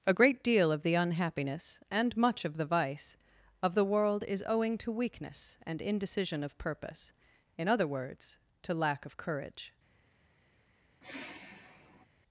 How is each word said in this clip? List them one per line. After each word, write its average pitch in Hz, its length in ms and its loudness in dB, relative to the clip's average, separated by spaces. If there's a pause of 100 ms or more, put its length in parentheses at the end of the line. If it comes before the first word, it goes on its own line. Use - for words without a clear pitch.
A 190 80 4
great 254 260 6
deal 202 300 6
of 151 100 0
the 170 140 2
unhappiness, 165 840 0 (120)
and 220 260 0
much 233 260 2
of 156 140 -4
the 156 80 0
vice, 151 520 -2 (440)
of 180 140 0
the 202 100 4
world 208 420 2
is 196 220 -2
owing 226 300 0
to - 120 -4
weakness 214 720 -6
and 160 180 -6
indecision 190 600 -2
of 147 140 -8
purpose, - 560 -8 (460)
in 165 100 -2
other 214 180 4
words, 139 520 -8 (240)
to - 100 -6
lack 156 320 0
of - 140 -14
courage. - 560 -8 (2500)